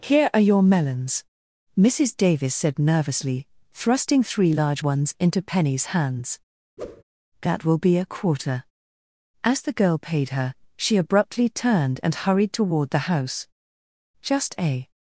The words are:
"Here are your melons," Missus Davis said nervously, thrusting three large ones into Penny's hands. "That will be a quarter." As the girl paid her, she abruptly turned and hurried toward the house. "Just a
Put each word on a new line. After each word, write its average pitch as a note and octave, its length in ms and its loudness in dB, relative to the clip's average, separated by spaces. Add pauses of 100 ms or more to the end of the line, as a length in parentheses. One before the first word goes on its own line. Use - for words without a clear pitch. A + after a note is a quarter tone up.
"Here D4 300 2
are A3 60 4
your G3+ 240 4
melons," C#3 600 0 (520)
Missus B3 360 2
Davis C#3+ 440 0
said D3+ 240 -2
nervously, C#3+ 680 0 (260)
thrusting C4 520 0
three F#3 280 2
large D3 360 0
ones C#3+ 360 0
into F3+ 220 2
Penny's D3 460 -2
hands. C3 520 -4 (1000)
"That E3+ 240 -2
will D#3+ 140 2
be F3 200 2
a F#3 80 -2
quarter." C#3 580 -4 (760)
As B3+ 200 0
the D4 100 -6
girl F3 260 2
paid D3+ 320 -4
her, C3 240 -4 (220)
she - 200 -2
abruptly G3+ 520 0
turned D#3 540 0
and D#3+ 120 0
hurried G3 380 0
toward E3 380 -2
the D3+ 200 -2
house. C#3 380 -4 (720)
"Just - 380 -2
a C3+ 300 -2 (120)